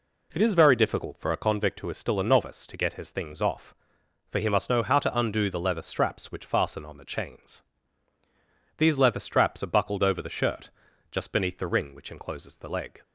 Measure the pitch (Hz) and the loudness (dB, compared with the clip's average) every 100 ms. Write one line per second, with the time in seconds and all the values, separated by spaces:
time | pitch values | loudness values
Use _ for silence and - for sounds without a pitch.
0 | _ _ _ 156 226 170 151 117 113 98 | _ _ _ 0 2 8 8 8 4 2
1 | 78 - 82 82 113 104 101 - 92 80 | -4 -6 -4 0 0 2 0 -2 -8 -4
2 | - 101 98 127 71 - - 87 87 - | -2 0 4 2 2 -12 -12 -4 -4 -4
3 | 82 - 78 80 101 - - _ _ _ | -8 -8 -8 -2 -2 -2 -14 _ _ _
4 | _ _ _ 101 107 101 - 120 113 139 | _ _ _ -2 2 0 2 0 2 2
5 | 151 120 117 107 101 87 90 82 - - | 2 0 0 0 0 0 -2 -2 -4 -2
6 | 135 - - 87 - 110 90 - 76 73 | -2 -2 -12 -12 -2 0 0 -4 -12 -16
7 | 69 - 82 62 - - _ _ _ _ | -8 -6 -8 -12 -18 -20 _ _ _ _
8 | _ _ _ _ _ _ _ _ 160 139 | _ _ _ _ _ _ _ _ 2 6
9 | 127 113 - 135 107 - 92 107 - 101 | 4 2 0 2 2 0 0 0 0 2
10 | 98 87 80 - 123 - - _ _ _ | 2 2 -4 -2 -2 -2 -14 _ _ _
11 | _ 95 - 107 92 - 87 107 71 69 | _ -6 -2 -2 -2 -4 -2 -2 -4 -14
12 | - 82 - 76 71 - 73 90 62 - | -14 -12 -10 -10 -10 -14 -6 -6 -6 -16
13 | _ | _